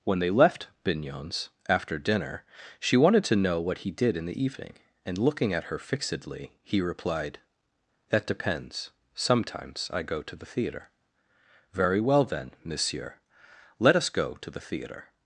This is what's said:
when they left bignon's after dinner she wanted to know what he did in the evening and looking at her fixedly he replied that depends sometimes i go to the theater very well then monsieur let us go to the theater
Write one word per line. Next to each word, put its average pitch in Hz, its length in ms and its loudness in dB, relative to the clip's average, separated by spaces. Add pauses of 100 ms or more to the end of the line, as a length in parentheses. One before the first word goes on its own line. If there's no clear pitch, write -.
when 95 160 2
they 90 120 2
left 135 360 4 (160)
bignon's 73 640 -4 (200)
after 87 300 2
dinner 82 440 -2 (360)
she - 180 4
wanted 190 280 8
to 117 100 4
know 92 260 2
what 85 180 -2
he 98 120 -4
did 107 260 0
in 82 80 -6
the - 180 -4
evening - 300 -6 (320)
and 92 120 -4
looking 117 360 2
at 82 120 -2
her 78 120 -6
fixedly 69 760 -6 (120)
he 98 180 2
replied 82 560 -4 (720)
that 107 160 2
depends 76 640 -4 (240)
sometimes - 800 0
i 90 80 -2
go 78 220 -6
to - 120 -12
the 82 140 -16
theater - 400 -4 (840)
very 92 300 2
well 139 220 6
then 67 260 -4 (140)
monsieur 71 540 -6 (600)
let 139 180 6
us 175 140 0
go 64 320 -2
to - 80 -12
the - 120 -12
theater - 500 -10 (140)